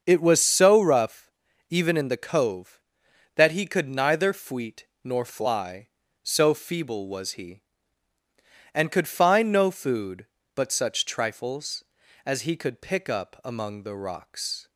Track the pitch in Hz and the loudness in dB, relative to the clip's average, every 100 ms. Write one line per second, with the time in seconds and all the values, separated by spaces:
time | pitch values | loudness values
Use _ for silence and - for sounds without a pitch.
0 | - 180 170 160 - - 190 214 185 127 | 4 4 6 4 4 6 8 8 6 2
1 | 110 - _ _ _ _ _ 170 170 160 | 2 -8 _ _ _ _ _ 0 2 0
2 | 135 120 - 165 120 92 92 _ _ _ | -2 -6 -2 0 0 -2 -14 _ _ _
3 | _ _ _ - 160 170 196 190 139 135 | _ _ _ 4 4 4 -4 -4 -4 -2
4 | 139 160 196 190 - 127 113 - _ _ | 0 2 0 -2 -8 -6 -6 -10 _ _
5 | 127 123 120 - 127 110 90 92 110 _ | -4 -4 -4 -4 -2 -2 -4 -12 -18 _
6 | _ _ - - 156 147 - 175 139 107 | _ _ -4 2 2 2 -4 -8 -6 -8
7 | 98 98 95 - 87 95 _ _ _ _ | -8 -8 -10 -12 -16 -18 _ _ _ _
8 | _ _ _ _ _ - _ 151 160 185 | _ _ _ _ _ -20 _ -2 0 0
9 | 160 - 175 208 226 202 190 180 139 117 | -2 2 4 6 4 2 2 0 -2 -2
10 | 98 92 104 _ _ - 131 - 120 - | -4 -12 -18 _ _ -6 -4 -2 -2 -2
11 | - - 113 - 123 139 - - _ _ | -4 -2 -4 -4 -8 -8 -10 -12 _ _
12 | _ _ - 135 127 165 135 117 - 190 | _ _ -6 -4 -4 -4 -4 -6 -6 -6
13 | 180 107 90 - 131 117 107 104 101 101 | -2 -6 -6 -14 -10 -8 -8 -8 -12 -8
14 | 95 82 - - - - - | -8 -10 -14 -12 -10 -10 -14